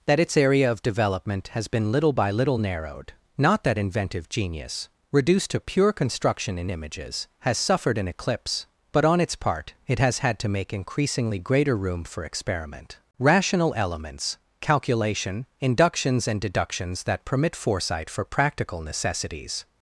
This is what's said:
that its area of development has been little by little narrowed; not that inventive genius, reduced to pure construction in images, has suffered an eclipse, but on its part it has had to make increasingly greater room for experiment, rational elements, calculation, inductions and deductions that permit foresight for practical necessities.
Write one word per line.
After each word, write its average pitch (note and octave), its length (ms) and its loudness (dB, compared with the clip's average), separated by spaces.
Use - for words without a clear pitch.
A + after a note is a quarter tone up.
that D3 140 6
its E3+ 180 2
area C3+ 340 6
of A2 100 -4
development G2+ 680 0
has A2+ 180 -4
been A2 240 0
little D3 220 4
by G#2 180 2
little B2+ 260 2
narrowed; D#2+ 560 -4
not E3+ 260 4
that A#2 140 2
inventive G2 520 -4
genius, E2 600 -6
reduced C#3+ 400 2
to B2 80 -2
pure G3+ 340 2
construction A2+ 640 -2
in F2 140 -4
images, D2+ 560 -10
has - 180 0
suffered C3+ 420 2
an F#2+ 80 -2
eclipse, - 580 -4
but D3+ 140 4
on E3+ 160 6
its - 140 0
part E2 400 -4
it B2 140 0
has B2 200 4
had A#2+ 200 0
to G#2+ 100 -2
make G2+ 240 -4
increasingly A2+ 640 -2
greater C3 400 2
room F2+ 260 -2
for D#2+ 220 -10
experiment, D2+ 720 -8
rational E3 580 4
elements, D#2+ 640 -4
calculation, A2+ 840 0
inductions C3 680 2
and G#2+ 140 -2
deductions F2+ 640 -4
that G2 220 -4
permit C#3+ 300 0
foresight F2 540 -2
for G2+ 160 -6
practical C#3 560 -2
necessities. - 840 -6